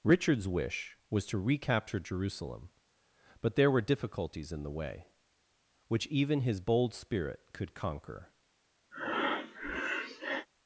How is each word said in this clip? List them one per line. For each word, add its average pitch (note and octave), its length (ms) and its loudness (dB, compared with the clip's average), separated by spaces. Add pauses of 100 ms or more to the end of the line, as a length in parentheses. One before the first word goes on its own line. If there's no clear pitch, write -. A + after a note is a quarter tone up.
Richard's A#2+ 440 6
wish E2+ 500 -2 (140)
was G#2 160 2
to - 100 -2
recapture A2+ 600 0
Jerusalem; E2+ 720 -6 (680)
but A#2 160 0
there C#3+ 140 8
were B2+ 120 6
difficulties F2 760 -2
in D2 100 -6
the D2 80 -6
way, D2 360 -6 (800)
which A2+ 180 0
even C#3+ 340 2
his A2+ 200 0
bold A#2 340 2
spirit - 600 -4
could F#2 200 -6
conquer. D2+ 600 -8 (2250)